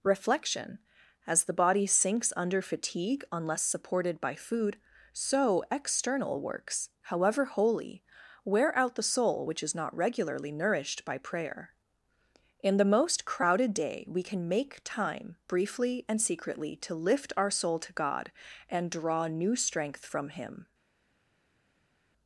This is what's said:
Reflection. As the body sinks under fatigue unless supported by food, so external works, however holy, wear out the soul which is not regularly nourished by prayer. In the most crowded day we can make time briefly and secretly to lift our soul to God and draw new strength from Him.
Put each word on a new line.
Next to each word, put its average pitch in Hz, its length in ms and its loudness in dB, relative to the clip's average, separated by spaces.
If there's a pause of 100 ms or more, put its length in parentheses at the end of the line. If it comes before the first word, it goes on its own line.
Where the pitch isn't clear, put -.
Reflection. 208 760 0 (480)
As 165 160 4
the 175 100 -2
body 185 320 6
sinks 208 500 2
under 180 280 0
fatigue 185 680 -4
unless 160 300 -2
supported 175 580 0
by 135 140 -2
food, 214 440 -2 (360)
so 262 580 2
external 247 720 0
works, - 480 -4 (140)
however 208 420 2
holy, 208 560 0 (420)
wear 220 320 4
out 254 200 2
the 214 80 -2
soul 190 440 2
which 160 160 -4
is 151 140 -4
not 160 220 -4
regularly 156 560 -2
nourished 156 520 -2
by 135 140 -6
prayer. 170 540 -8 (920)
In 196 140 4
the 202 80 6
most 233 400 4
crowded 196 480 2
day - 340 -2
we 180 160 -2
can 180 240 -4
make 226 380 -2
time - 520 -6 (120)
briefly 247 580 -2
and 220 140 0
secretly 160 560 -4
to - 180 -8
lift 190 420 0
our 196 140 2
soul 165 300 0
to - 100 -12
God 143 400 -4 (380)
and 175 240 -2
draw 165 340 0
new 170 300 0
strength - 480 -4
from 147 240 -6
Him. - 400 -12 (1600)